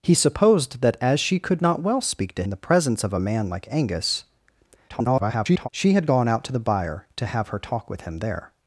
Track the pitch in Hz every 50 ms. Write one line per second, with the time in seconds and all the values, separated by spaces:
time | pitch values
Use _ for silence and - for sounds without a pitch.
0 | - - 170 - - 147 - - 202 214 220 175 131 - - 120 131 117 - -
1 | 127 127 139 143 - - 190 180 - - 185 160 170 170 170 - 170 202 240 269
2 | - - - - 98 92 _ - 90 98 98 - - - 165 180 156 135 113 -
3 | - 98 98 92 95 101 110 113 107 92 87 87 - - 135 156 143 98 87 82
4 | - - - - - _ _ _ _ _ _ _ _ _ - _ _ _ - -
5 | 113 123 131 131 101 107 110 113 110 - 180 - - 123 - - - 196 190 196
6 | 160 151 135 127 120 117 113 113 - - 131 120 113 113 104 98 90 82 76 95
7 | - _ _ - 123 107 - 117 104 - - 101 - - 123 113 - - 98 -
8 | - - 80 82 110 113 90 82 - - _ _ _